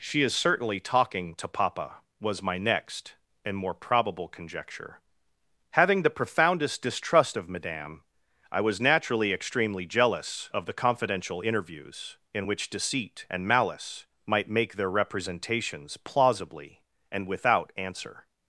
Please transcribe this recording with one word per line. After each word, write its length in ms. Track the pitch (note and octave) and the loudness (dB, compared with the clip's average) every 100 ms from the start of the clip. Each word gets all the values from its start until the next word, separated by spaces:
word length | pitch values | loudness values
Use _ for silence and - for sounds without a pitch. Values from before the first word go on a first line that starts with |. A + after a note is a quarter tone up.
'She 200 | - D3 | -2 2
is 120 | C3+ | 2
certainly 440 | - E3+ F3+ A2+ G2 | 2 2 2 -2 -4
talking 560 | - B2+ B2 G2 F2 | 2 2 2 -2 -8
to 120 | D#2+ - | -8 -8
papa,' 500 | - F#2+ - D2 - _ _ | 0 0 0 -8 -10 _ _
was 220 | G#2+ F#2+ | -4 -2
my 160 | F#2+ F2+ | -2 -2
next 560 | G#2+ F#2+ - - - - _ _ | 2 0 -2 -14 -14 -20 _ _
and 100 | G#2 | -6
more 200 | G2 F#2 | -4 -4
probable 520 | F2 - A#2+ G#2 F2 E2+ | -6 2 2 2 -4 -10
conjecture. 720 | - E2 E2 - - - - _ _ _ _ _ _ _ | -10 -10 -10 -10 -14 -14 -16 _ _ _ _ _ _ _
Having 280 | - F3+ G3 | 4 6 6
the 160 | D3+ - | 2 0
profoundest 640 | B2 - E3 F3+ C#3 - | 0 4 4 4 0 -2
distrust 560 | B2+ - - E3 C3+ G#2+ | -4 -4 6 6 6 -2
of 100 | F2 | -6
Madame, 540 | F2+ E2+ D#2 D2+ D#2 _ _ _ _ _ | -6 -6 -6 -8 -12 _ _ _ _ _
I 100 | F#2+ | 0
was 200 | A2 G2+ | 2 4
naturally 500 | B2+ D#3+ - A#2 G#2+ | 4 4 4 2 2
extremely 540 | F#2 - C3 A2 F#2+ | 0 -2 0 0 -2
jealous 640 | F2 A2+ A#2+ E2+ - - - | 0 4 4 4 -4 -10 -6
of 100 | G#2 | -6
the 80 | F2 | -4
confidential 680 | - B2 A#2 G#2+ G2 - F2+ | 0 0 2 -2 -2 -2 -2
interviews 760 | A2 A2 E2 D#2 - - - - _ | 0 0 -2 -14 -14 -14 -16 -18 _
in 140 | G#2 G2 | -6 -2
which 240 | G2+ - | -4 -4
deceit 560 | G2 - C3+ G2 - - | -6 -4 -4 -6 -12 -8
and 160 | F#2 F#2 | -6 2
malice 600 | B2 G2+ D#2 - - - _ - | 4 4 -2 -12 -14 -18 _ 0
might 240 | G#2+ - | 0 2
make 280 | A2 A2+ G2 | 0 0 -2
their 120 | F#2+ | 0
representations 1080 | G2+ G2+ G2+ F2+ F2 - A#2 - D#2 D2 - | 0 0 -4 -6 -10 -4 -4 -4 -10 -14 -16
plausibly 840 | - C#3+ C3 G#2 E2 D#2 C#2+ - _ _ _ | -4 4 4 4 -6 -12 -18 -20 _ _ _
and 160 | G2 F#2+ | -8 -6
without 460 | F#2 B2 G2+ D#2+ - | 0 4 2 0 -8
answer. 500 | F#2+ F#2 - - _ _ | -8 -8 -14 -16 _ _